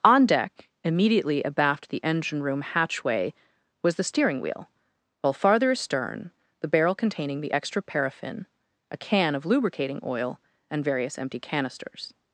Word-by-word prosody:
On 255 Hz, +5 st, +10 dB
deck, 215 Hz, -, 0 dB
immediately 170 Hz, -4 st, +3 dB
abaft 145 Hz, 0 st, +1 dB
the -, -, -6 dB
engine 160 Hz, -2 st, -1 dB
room 140 Hz, 0 st, -2 dB
hatchway, 165 Hz, +2 st, 0 dB, 0.5 s
was 170 Hz, -1 st, +3 dB
the 190 Hz, -, -1 dB
steering 190 Hz, -, +1 dB
wheel, -, -, -6 dB, 0.5 s
while 140 Hz, -, +2 dB
farther 220 Hz, -, +5 dB
astern 235 Hz, -5 st, -3 dB, 0.3 s
the 160 Hz, -, -3 dB
barrel 165 Hz, +4 st, +4 dB
containing 150 Hz, -10 st, -3 dB
the 145 Hz, -, -6 dB
extra 170 Hz, +8 st, -1 dB
paraffin, 150 Hz, +8 st, -4 dB, 0.4 s
a -, -, -10 dB
can 180 Hz, -9 st, +2 dB
of 140 Hz, +4 st, -6 dB
lubricating 175 Hz, -, 0 dB
oil, 125 Hz, 0 st, -4 dB, 0.3 s
and 150 Hz, -1 st, -3 dB
various 135 Hz, -1 st, -2 dB
empty 130 Hz, -1 st, -6 dB
canisters. 140 Hz, -3 st, -6 dB
160 Hz, 145 wpm, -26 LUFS, 140-200 Hz, 0.5 s, On